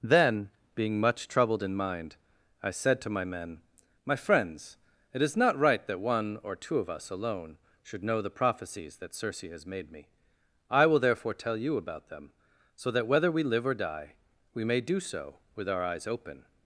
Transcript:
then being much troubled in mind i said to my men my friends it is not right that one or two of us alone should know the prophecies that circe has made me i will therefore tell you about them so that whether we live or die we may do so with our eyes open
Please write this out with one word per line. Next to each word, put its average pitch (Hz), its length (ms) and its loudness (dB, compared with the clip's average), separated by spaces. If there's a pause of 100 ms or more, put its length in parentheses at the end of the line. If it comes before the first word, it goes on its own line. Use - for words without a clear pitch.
then 117 480 4 (240)
being 107 260 0
much 113 280 2
troubled 113 340 2
in 95 140 -4
mind 90 400 -4 (480)
i 98 80 -2
said 131 300 0
to - 80 -8
my 101 140 -2
men 85 380 -8 (420)
my 139 120 0
friends 101 600 0 (360)
it 131 80 -2
is 147 160 2
not 226 220 2
right 139 260 4
that 95 140 -4
one 107 420 0
or 101 140 -6
two - 240 -2
of 92 100 -2
us 80 220 -8
alone 92 480 -6 (240)
should 95 200 -10
know 110 180 0
the 98 100 -6
prophecies 101 680 -2
that - 160 -14
circe - 280 -6
has 82 240 -12
made 90 260 -8
me 76 160 -18 (640)
i 143 160 8
will 156 120 6
therefore 120 360 2
tell 113 220 -4
you 131 200 -2
about 82 320 -8
them 73 220 -14 (440)
so - 140 -6
that 117 180 0
whether 156 240 4
we 160 120 0
live 120 220 2
or 131 100 0
die 78 400 -6 (400)
we 113 80 -2
may 120 180 2
do 170 180 -2
so 73 380 -8 (180)
with 98 140 -4
our 92 140 0
eyes 87 240 -4
open 76 380 -8 (200)